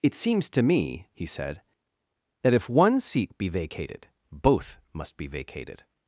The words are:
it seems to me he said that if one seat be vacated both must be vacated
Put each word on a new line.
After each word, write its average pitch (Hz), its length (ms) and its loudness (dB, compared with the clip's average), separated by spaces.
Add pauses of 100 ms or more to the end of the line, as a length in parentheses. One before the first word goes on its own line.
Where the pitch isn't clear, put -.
it 139 120 0
seems 226 360 -2
to 127 120 2
me 110 500 0
he - 120 -8
said 71 360 -8 (800)
that 127 100 6
if 120 160 2
one 190 300 4
seat - 380 -2
be 95 120 -4
vacated 82 580 -6 (240)
both - 480 0 (140)
must 76 240 -12
be 78 100 -10
vacated 69 560 -12 (240)